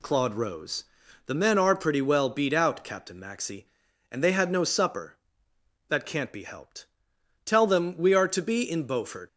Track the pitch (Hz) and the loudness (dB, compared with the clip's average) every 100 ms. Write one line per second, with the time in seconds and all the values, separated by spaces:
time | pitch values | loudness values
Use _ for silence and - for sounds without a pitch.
0 | - 143 127 104 110 82 90 - - _ | 0 0 0 -2 -6 -6 -10 -12 -12 _
1 | - - - 139 214 202 190 185 160 143 | -20 -20 -6 0 2 4 4 4 2 0
2 | 135 147 135 143 139 151 165 - - 101 | 2 2 2 -2 0 2 0 -2 -10 -14
3 | - 90 95 98 - 98 _ _ _ _ | -14 -16 -14 -10 -10 -10 _ _ _ _
4 | _ 120 170 190 180 180 160 - 180 - | _ 0 2 2 2 2 0 0 0 -2
5 | 80 _ _ _ _ _ _ _ _ 147 | -12 _ _ _ _ _ _ _ _ -4
6 | - 156 127 104 90 82 67 - - _ | -2 -6 -6 -10 -14 -16 -16 -20 -20 _
7 | _ _ _ _ - 220 220 185 175 175 | _ _ _ _ 2 4 6 4 2 0
8 | 180 190 185 190 190 233 240 165 123 127 | 4 4 4 0 0 -2 0 -2 -2 -4
9 | 104 98 90 | -4 -10 -14